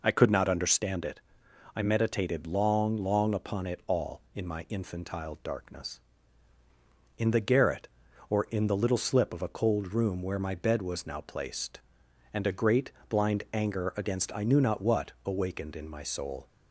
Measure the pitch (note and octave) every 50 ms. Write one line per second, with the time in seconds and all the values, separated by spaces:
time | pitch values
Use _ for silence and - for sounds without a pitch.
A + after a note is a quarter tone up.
0 | - A2+ - - B2 A2 G#2 F#2+ F#2+ F#2 F#2 F2 F2+ - - - G#2+ F#2+ F#2+ F2+
1 | D#2 D2 C#2+ - _ _ - - _ - - - - - - A2+ G2 G2+ G#2+ G#2+
2 | A2+ G#2+ - - F#2 F2 E2+ D#2 C#2 D#2+ E2+ G2 G#2 G#2+ G#2+ G#2+ G#2+ G#2+ A2 A2
3 | F#2+ F#2+ G2+ G#2 G#2 G#2+ G#2 F#2 - - G#2+ G2 F#2 F2+ F2+ - _ - F#2 E2+
4 | D2+ - - - _ _ _ G#2+ F2+ F2 E2 E2 E2 _ A2+ F#2+ F2+ - - E2+
5 | E2+ - - E2+ D#2+ D#2+ D#2 - _ D2+ C#2+ C2 _ - - C#2+ - - - -
6 | _ _ _ _ _ _ _ _ _ _ _ _ _ _ _ _ _ _ _ _
7 | _ _ _ - A#2 A2+ A2+ A2+ G#2 - B2+ C3+ B2 E2+ C2 - - - _ _
8 | _ - - - - _ G#2+ G#2 - - - G#2+ G#2+ G2+ G2+ G2 A2 A#2 B2 A2
9 | - - - B2+ A2 - - E2+ F2+ E2 - - A2+ A2+ G#2+ G#2 G2+ F#2 G2 A#2
10 | A#2 G#2+ F#2 F2+ F2+ F#2 G2 G2 G2 F#2+ F#2+ F2+ - A2 A#2 A2+ F#2+ F2+ F2 -
11 | - - D2 D2+ - - - D2 C#2 - - - - - - - _ _ _ _
12 | - _ _ _ _ - - G#2+ G2 G2+ F#2+ - A#2 G#2+ A2+ B2+ C3 - - -
13 | - _ - G#2 G#2 G#2 G#2 G2+ - - - A2 G#2+ G#2 G2 F#2+ F2+ F#2 - -
14 | G2 G2+ F#2 F#2 - - - G#2+ G#2 A2+ C3+ D3 C3+ A2+ G#2+ - G2 A2+ A#2 E2
15 | C#2+ - - - _ G2 F#2+ F#2+ F#2+ F#2 - - D2 D#2 D2+ D#2 D2+ D#2+ D#2 D2
16 | D2 - - - C#2 C#2 C2+ C2 - _ _ _ _ _